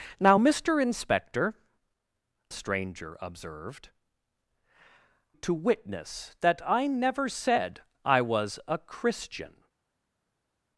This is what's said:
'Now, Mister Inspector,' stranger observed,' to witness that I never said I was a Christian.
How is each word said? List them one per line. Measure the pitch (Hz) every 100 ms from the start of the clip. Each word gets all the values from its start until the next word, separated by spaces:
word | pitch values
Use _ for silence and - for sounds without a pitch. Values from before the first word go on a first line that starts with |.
| - -
'Now, | 196 294
Mister | 254 302 - 311
Inspector,' | 247 220 - 98 - - 185 - _ _ _ _ _ _ _ _ _
stranger | - - 98 95 85 80 80
observed,' | 90 85 85 76 90 139 - _ _ _ _ _ _ _ _ _ - - _ _ _
to | _ -
witness | 165 190 220 98 92 78 - - -
that | 170 170 143
I | 226 285
never | 262 254 254 269
said | - - 240 90 - _ _
I | - 131
was | 120 110 104 - -
a | 160
Christian. | - - 240 - - - 78 _ _ _ _ _ _ _ _ _ _ _ _